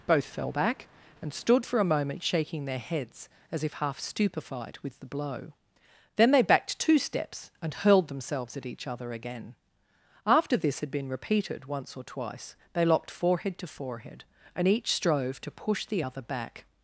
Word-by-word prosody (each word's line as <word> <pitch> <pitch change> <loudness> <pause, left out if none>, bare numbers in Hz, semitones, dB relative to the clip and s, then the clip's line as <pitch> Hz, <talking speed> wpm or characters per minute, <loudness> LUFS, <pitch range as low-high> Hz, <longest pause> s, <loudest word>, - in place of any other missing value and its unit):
Both - - +5
fell - - -5
back, - - 0 0.3
and 150 - -6
stood 240 - +4
for 240 -1 0
a 205 - +5
moment 150 0 0
shaking 155 -3 0
their 130 -1 -3
heads, 135 -1 -6 0.2
as 160 -2 -3
if 155 - -2
half 145 -2 -3
stupefied 155 - -3
with 135 -2 -9
the - - -13
blow. 145 -1 -6 0.6
Then 230 +4 +8
they 280 -2 +9
backed - - +4
two 320 -1 +6
steps, - - -4
and 160 -3 -4
hurled 195 0 +6
themselves 135 -2 -5
at 135 - -8
each 125 - -8
other 120 -1 -6
again. 120 0 -9 0.7
After - - +6
this 145 - 0
had 150 -2 -5
been 140 -2 -3
repeated 145 +4 -1
once 140 -1 -6
or 130 - -9
twice, - - -8 0.2
they 170 -1 +3
locked 165 -1 +3
forehead 180 +1 0
to 180 - -7
forehead, 125 -6 -10 0.3
and 180 0 +2
each 215 +4 +3
strove 135 -7 +1
to - - -8
push 210 -2 -2
the 195 -7 -1
other 130 0 -6
back. 115 - -7
145 Hz, 180 wpm, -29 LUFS, 130-180 Hz, 0.7 s, they